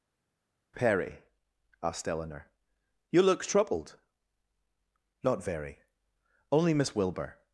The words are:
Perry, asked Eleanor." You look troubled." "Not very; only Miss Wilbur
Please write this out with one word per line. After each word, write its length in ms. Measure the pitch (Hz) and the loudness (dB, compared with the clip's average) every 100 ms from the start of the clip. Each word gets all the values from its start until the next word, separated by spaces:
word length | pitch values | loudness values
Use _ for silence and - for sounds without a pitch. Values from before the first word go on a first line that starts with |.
| _ _ _ _ _ _ _ | _ _ _ _ _ _ _
Perry, 440 | - 120 98 69 - _ _ _ _ _ _ | 0 2 2 0 -10 _ _ _ _ _ _
asked 280 | 82 - - | -6 -4 -6
Eleanor." 420 | 80 80 73 - _ _ _ _ _ _ | -6 -6 -12 -18 _ _ _ _ _ _
You 100 | 160 | 4
look 220 | 190 175 | 4 2
troubled." 500 | - 202 - 85 76 - _ _ _ _ _ _ _ _ _ _ _ _ | 0 0 2 -4 -6 -20 _ _ _ _ _ _ _ _ _ _ _ _
"Not 180 | 127 107 | -2 -2
very; 380 | 95 80 71 - _ _ _ _ _ _ _ | -4 -6 -8 -14 _ _ _ _ _ _ _
only 240 | 147 170 | 2 4
Miss 180 | 151 135 107 | 2 0 0
Wilbur 400 | 95 80 69 - _ | -2 -2 -10 -12 _